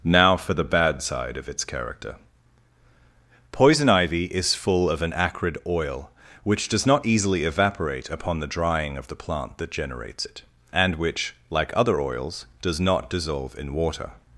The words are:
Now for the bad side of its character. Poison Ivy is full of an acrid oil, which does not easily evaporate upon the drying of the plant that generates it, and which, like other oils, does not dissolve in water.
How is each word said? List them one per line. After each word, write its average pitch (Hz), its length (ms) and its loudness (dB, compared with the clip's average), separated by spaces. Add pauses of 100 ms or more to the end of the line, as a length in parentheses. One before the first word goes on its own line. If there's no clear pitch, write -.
Now 90 320 6
for 90 200 -4
the 85 80 0
bad 80 400 2
side 62 340 -6
of 62 100 -10
its 71 160 -8
character. - 520 -8 (1400)
Poison 147 360 6
Ivy 90 380 4
is 90 300 -2
full 90 340 2
of 78 140 0
an 82 100 -4
acrid 87 540 -2
oil, 73 420 -4 (340)
which 104 260 0
does 110 180 2
not 143 180 4
easily 98 380 2
evaporate 80 680 0
upon 82 300 -4
the 76 80 -4
drying 80 500 -2
of 69 100 -12
the 78 80 -10
plant 69 440 -8
that 80 100 -6
generates 62 560 -8
it, - 200 -12 (300)
and 92 220 2
which, 80 400 -2 (160)
like 78 240 0
other 110 240 4
oils, 67 480 -6 (140)
does 82 180 -2
not 92 320 2
dissolve 76 480 -4
in 71 140 -8
water. 78 400 -2 (240)